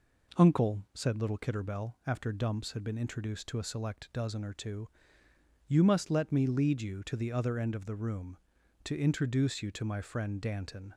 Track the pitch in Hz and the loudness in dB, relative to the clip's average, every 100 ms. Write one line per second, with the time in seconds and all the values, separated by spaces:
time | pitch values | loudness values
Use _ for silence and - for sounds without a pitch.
0 | _ _ _ - 175 151 113 104 - - | _ _ _ 8 8 8 2 0 -8 -4
1 | 131 107 110 107 - 107 98 101 113 - | -2 0 -2 -2 -4 -4 -4 -4 -6 -6
2 | - 123 120 104 117 107 110 113 107 110 | -4 -4 -4 -2 -2 -2 -4 -6 -4 -4
3 | 120 - 107 104 - 117 107 113 110 101 | -4 -4 -6 -6 -6 -6 -4 -6 -6 -8
4 | - 123 113 107 104 98 113 104 110 _ | -10 -6 -4 -4 -6 -8 -8 -8 -10 _
5 | _ _ _ _ _ _ _ 147 190 190 | _ _ _ _ _ _ _ 6 8 6
6 | - 156 160 143 131 127 143 139 107 95 | 2 0 2 2 2 4 2 2 -2 -6
7 | 101 113 117 120 120 120 113 110 98 104 | -6 -4 -2 0 0 0 -2 -2 -6 -4
8 | 113 101 90 92 _ _ _ _ - 147 | -4 -4 -6 -12 _ _ _ _ -6 2
9 | 147 151 135 127 135 - 104 - 107 104 | 2 2 0 2 2 0 -8 -4 -4 -4
10 | - 120 104 101 110 101 90 98 98 | -4 -4 -4 -2 -4 -4 -6 -10 -14